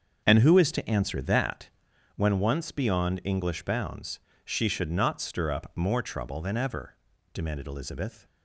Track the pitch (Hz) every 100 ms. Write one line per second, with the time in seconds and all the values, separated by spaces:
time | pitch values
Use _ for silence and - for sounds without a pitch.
0 | _ _ - 110 135 185 156 - - 107
1 | 95 - 76 117 65 - - _ _ _
2 | _ - 104 98 104 151 - - 123 90
3 | 90 92 98 95 87 82 - 117 101 71
4 | - - _ _ - - 107 - 80 87
5 | 127 160 - - 78 71 - - 90 123
6 | 117 - 60 71 87 113 131 73 62 _
7 | _ _ _ - 82 73 67 69 67 -
8 | 104 - _ _